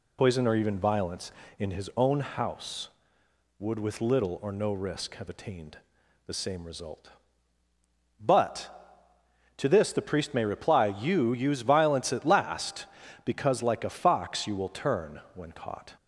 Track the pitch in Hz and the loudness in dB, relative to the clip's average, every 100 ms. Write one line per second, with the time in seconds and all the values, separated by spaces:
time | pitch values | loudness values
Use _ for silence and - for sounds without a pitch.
0 | _ - 131 127 123 113 107 98 104 107 | _ 4 4 6 2 4 2 2 2 2
1 | 90 90 - - - - 101 92 98 - | -2 -4 -12 -16 -20 -6 -6 -4 -6 2
2 | 131 143 131 - 113 78 - - - _ | 2 2 -4 -4 -6 -6 -12 -12 -14 _
3 | _ _ _ _ _ _ 104 110 107 - | _ _ _ _ _ _ -6 -4 -4 -2
4 | 117 131 95 87 104 98 104 98 95 82 | 2 2 2 -4 -6 -4 -4 -2 -6 -6
5 | - - 95 - - 90 76 - _ _ | -10 -10 -14 -12 -12 -12 -14 -18 _ _
6 | _ _ - 87 101 92 85 82 80 - | _ _ -10 -6 -6 -6 -10 -12 -12 -14
7 | - - _ _ _ _ _ _ _ _ | -18 -20 _ _ _ _ _ _ _ _
8 | _ _ 107 185 95 - - - - - | _ _ 4 6 4 -4 -14 -18 -20 -20
9 | _ _ _ _ _ - 135 190 180 - | _ _ _ _ _ -4 4 4 4 0
10 | - 147 - 127 110 95 - 151 107 98 | 0 -2 0 0 0 0 4 4 4 0
11 | 131 190 117 120 135 139 113 147 156 135 | 0 2 2 2 0 0 4 6 6 2
12 | - 120 147 190 113 78 - - - - | 0 -2 4 4 4 -6 -8 -10 -16 -20
13 | - - - 110 143 123 120 110 98 - | -20 -8 -4 0 0 2 0 0 -4 -4
14 | 175 147 90 - - 98 95 - 147 104 | -2 -2 -2 -6 -4 -4 -4 -4 -4 -4
15 | 76 73 - 92 85 - - - - - | -6 -16 -18 -16 -16 -12 -12 -12 -14 -20